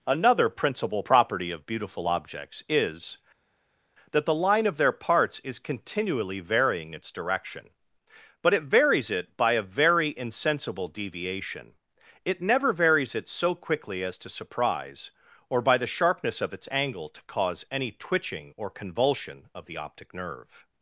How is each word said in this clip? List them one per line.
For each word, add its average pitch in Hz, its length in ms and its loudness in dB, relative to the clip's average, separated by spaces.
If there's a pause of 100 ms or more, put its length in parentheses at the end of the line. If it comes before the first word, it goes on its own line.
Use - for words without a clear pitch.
Another 160 420 4
principal 110 540 -2
property 95 500 4
of 80 160 -8
beautiful 107 400 -4
objects 80 640 -4
is, 92 480 0 (960)
that 151 140 4
the 160 80 2
line 202 320 4
of 170 100 0
their 143 160 4
parts - 500 2
is 131 160 -8
continually 123 800 -4
varying 92 560 0
its - 160 -14
direction; 90 600 -6 (720)
but 180 120 4
it 160 80 0
varies 196 480 2
it 90 260 -4
by 117 180 4
a 104 140 0
very 151 480 2
insensible 117 680 -4
deviation; 90 840 -8 (520)
it 180 160 -2
never 247 320 2
varies 156 400 4
it 110 140 -4
so 175 300 0
quickly 101 480 -4
as 92 120 -6
to - 120 -14
surprise, 78 840 -4 (380)
or 123 120 2
by 127 160 6
the 123 140 -2
sharpness 170 500 0
of 98 120 -2
its - 180 -14
angle 123 380 -4
to - 140 -20
cause 90 500 -2
any 135 180 -4
twitching 82 680 -6
or 101 140 -6
convulsion 95 840 -2
of 87 100 -12
the 80 140 -10
optic - 360 -12
nerve. 82 540 -10 (160)